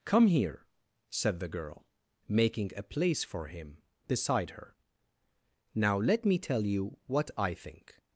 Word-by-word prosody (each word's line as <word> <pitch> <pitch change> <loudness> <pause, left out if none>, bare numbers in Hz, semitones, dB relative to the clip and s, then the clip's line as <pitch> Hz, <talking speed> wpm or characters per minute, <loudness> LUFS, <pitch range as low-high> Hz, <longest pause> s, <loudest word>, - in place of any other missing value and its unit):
"Come 225 +2 +7
here," 135 - +1 0.4
said 85 - 0
the 90 - -5
Girl, 80 -2 -9 0.4
making 110 -2 +2
a 100 - -7
place 160 +5 0
for 80 -2 -8
him 80 -2 -13 0.3
beside - - +1
her. - - -17 1.0
"Now 105 -2 +3
let 215 - +2
me 190 -3 +5
tell 125 -10 -1
you 100 +5 -2
what 145 +3 0
I 100 -4 0
think. - - -17
105 Hz, 145 wpm, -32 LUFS, 90-150 Hz, 1.0 s, Come